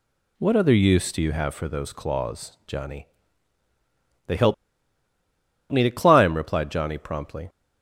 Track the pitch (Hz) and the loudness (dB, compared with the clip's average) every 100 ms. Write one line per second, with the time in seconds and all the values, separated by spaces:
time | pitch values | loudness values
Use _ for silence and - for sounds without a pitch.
0 | _ _ _ _ 180 226 170 113 98 90 | _ _ _ _ 0 2 4 6 6 4
1 | - - 78 78 73 - 80 73 69 - | 2 -4 -2 -2 -6 -6 -8 -6 -8 -10
2 | 78 67 60 55 - _ - 69 69 69 | -6 -4 -6 -10 -18 _ -12 -10 -10 -14
3 | - _ _ _ _ _ _ _ _ _ | -18 _ _ _ _ _ _ _ _ _
4 | _ _ - 90 117 - _ _ _ _ | _ _ -8 0 0 0 _ _ _ _
5 | _ _ _ _ _ _ _ 131 120 - | _ _ _ _ _ _ _ 0 0 2
6 | 175 151 92 80 76 82 76 82 78 76 | 4 6 4 0 -4 -4 -4 -4 -6 -8
7 | - 76 73 80 82 _ _ _ | -8 -10 -10 -14 -16 _ _ _